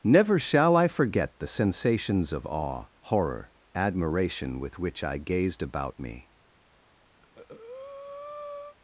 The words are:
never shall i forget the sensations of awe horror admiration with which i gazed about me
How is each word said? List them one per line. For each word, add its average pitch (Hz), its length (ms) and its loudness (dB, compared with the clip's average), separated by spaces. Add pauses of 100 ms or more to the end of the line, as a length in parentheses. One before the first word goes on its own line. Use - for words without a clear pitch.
never 185 360 6
shall 160 360 4
i 170 120 6
forget 107 500 0
the 76 80 -6
sensations 98 880 0
of 69 140 -6
awe 69 400 -4 (120)
horror 71 520 0 (240)
admiration 90 840 0
with 67 200 -8
which 85 240 -4
i 71 160 -4
gazed 90 420 -2
about 69 380 -6
me 62 320 -12 (2500)